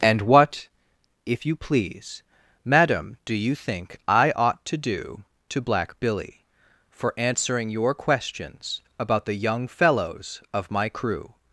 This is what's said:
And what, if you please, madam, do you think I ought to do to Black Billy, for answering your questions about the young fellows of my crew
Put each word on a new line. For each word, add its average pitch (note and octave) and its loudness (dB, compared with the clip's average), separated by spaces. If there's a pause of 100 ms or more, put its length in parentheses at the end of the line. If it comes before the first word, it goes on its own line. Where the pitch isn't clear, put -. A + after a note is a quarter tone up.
And A2 2
what, C#3 6 (580)
if D3+ -4
you D#3 -2
please, F#2 -2 (420)
madam, B2+ 2
do A#2 -4
you A2 0
think F#2 -8
I A#2+ 4
ought - 0
to D#3 -4
do G#2 -6 (240)
to C#3 -4
Black G#2 -2
Billy, A2 -4 (480)
for - -4
answering A#2+ -2
your A2 0
questions - -4 (180)
about A2 2
the G#2 -2
young A2 -2
fellows - 0 (120)
of G2+ -4
my G#2 0
crew - -6 (180)